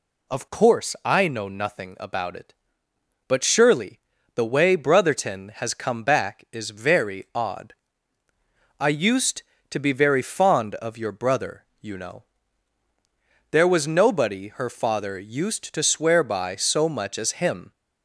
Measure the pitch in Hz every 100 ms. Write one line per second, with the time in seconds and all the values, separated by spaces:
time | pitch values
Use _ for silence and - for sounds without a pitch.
0 | _ _ _ 135 - - 226 160 - -
1 | 120 160 185 117 101 98 104 - 92 92
2 | 101 95 90 90 - _ _ _ _ _
3 | _ _ _ 131 - - 240 160 92 -
4 | _ _ _ - 113 135 180 180 139 180
5 | 170 131 113 95 98 - 120 - - 117
6 | 110 147 98 - _ 113 107 104 120 170
7 | 107 95 - 117 110 - - - _ _
8 | _ _ _ _ _ _ _ _ 147 151
9 | 196 254 - - _ _ _ 151 139 131
10 | 147 135 - - 190 147 107 - 113 113
11 | 110 98 123 127 92 98 _ _ 107 95
12 | 90 107 _ _ _ _ _ _ _ _
13 | _ _ _ _ _ 147 180 175 143 160
14 | 226 180 110 98 101 - 123 - 120 107
15 | 98 95 104 123 196 214 - - 143 -
16 | 160 170 127 98 92 98 - 156 160 131
17 | 101 - 110 - 175 98 98 _ _ _